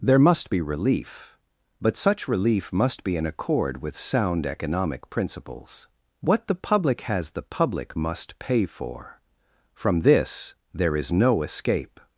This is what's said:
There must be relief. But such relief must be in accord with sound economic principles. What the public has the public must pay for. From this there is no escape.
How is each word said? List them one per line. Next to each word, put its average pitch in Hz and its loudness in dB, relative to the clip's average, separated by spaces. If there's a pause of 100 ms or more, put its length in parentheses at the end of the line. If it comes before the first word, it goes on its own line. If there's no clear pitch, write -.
There 131 6
must 160 6
be 92 0
relief. 80 -2 (460)
But 110 2
such - 0
relief 104 0
must 113 0
be 90 0
in 80 -2
accord 76 -2
with 76 -6
sound 90 0
economic 78 -4
principles. - -8 (320)
What 185 2
the 185 0
public 175 0
has 92 -4
the - -6
public 98 -4
must 80 -4
pay 120 0
for. - -12 (540)
From 90 0
this 95 2 (180)
there 82 0
is 76 -2
no 98 2
escape. - -4 (180)